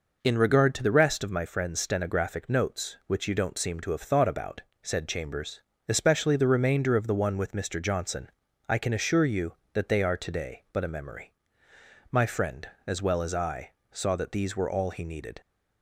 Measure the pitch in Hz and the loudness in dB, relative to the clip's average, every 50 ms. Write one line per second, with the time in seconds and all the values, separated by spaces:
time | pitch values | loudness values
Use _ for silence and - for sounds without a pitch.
0 | _ _ _ _ - 127 120 113 113 107 139 139 135 135 131 - 127 107 107 151 | _ _ _ _ 0 0 4 4 4 6 6 6 6 4 2 0 0 4 6 6
1 | 156 147 - - - 98 98 87 85 - - 95 90 87 82 - - - 104 90 | 6 4 2 -4 -4 -2 -2 -4 -4 -4 -4 -4 -4 -4 -4 -6 -4 -2 -2 -2
2 | 87 85 90 87 85 - - 85 - - 123 131 101 - _ - - - - _ | -2 0 0 0 0 -2 -4 -8 -4 0 0 2 2 0 _ -8 -12 -12 -12 _
3 | _ - 95 95 - - 98 101 98 82 - - - 95 85 85 - - 80 76 | _ -2 -2 -2 0 -2 0 0 0 -2 -4 -6 -4 -4 -4 -4 -4 -4 -4 -4
4 | - - 139 143 135 95 73 62 52 50 - - - _ _ _ _ - - 90 | -2 2 4 4 4 2 0 -4 -8 -8 -10 -14 -18 _ _ _ _ -4 -4 -4
5 | 78 - - 90 80 73 73 71 76 - - - _ _ _ _ _ - 110 - | -4 -4 -6 -6 -6 -4 -6 -6 -6 -8 -12 -16 _ _ _ _ _ -2 -2 2
6 | _ 160 156 - - 151 147 139 135 127 131 127 123 131 139 139 135 131 123 110 | _ 4 2 4 2 2 2 4 4 4 4 4 4 2 2 2 2 2 2 2
7 | 107 113 104 101 104 104 98 95 98 - - 104 95 - - 85 87 101 98 90 | 2 2 0 2 2 0 0 -2 -4 -4 -4 -6 -6 -4 -6 -4 -2 -2 -2 -2
8 | 87 - - 67 65 - _ _ _ _ _ _ _ - 113 113 - 120 117 107 | -4 -6 -8 -10 -10 -12 _ _ _ _ _ _ _ -4 -4 -2 0 -2 -2 -2
9 | - - 165 165 160 139 110 95 85 82 - _ _ _ _ 104 95 - 110 104 | 0 2 2 4 4 4 2 0 -2 -4 -6 _ _ _ _ -2 0 2 2 2
10 | 95 90 90 - - - 85 85 71 64 60 - _ _ - 101 92 82 80 76 | 2 2 0 -2 -4 -6 -6 -6 -8 -8 -12 -16 _ _ -4 -4 -4 -4 -6 -8
11 | 71 67 53 57 - _ _ _ _ _ _ _ _ _ - - - - - - | -10 -10 -14 -14 -18 _ _ _ _ _ _ _ _ _ -20 -20 -20 -20 -20 -20
12 | _ - - 123 120 113 - - 98 80 62 67 - - - _ _ - 95 90 | _ 0 2 2 2 2 2 -2 -2 -2 -2 -10 -16 -16 -18 _ _ -6 -4 0
13 | 98 95 90 85 85 82 90 87 87 82 73 64 62 - _ _ _ _ _ - | 2 2 2 2 0 -2 -2 -2 -2 -2 -4 -8 -10 -14 _ _ _ _ _ -4
14 | - 98 92 87 85 - - 101 98 95 95 95 92 - - 95 95 90 - - | -2 0 0 0 -2 -4 -2 -2 -2 -2 0 -2 -2 0 0 -2 -2 -2 -4 -8
15 | 85 80 82 76 65 58 57 - _ _ _ _ _ _ _ _ | -10 -8 -8 -10 -10 -12 -14 -16 _ _ _ _ _ _ _ _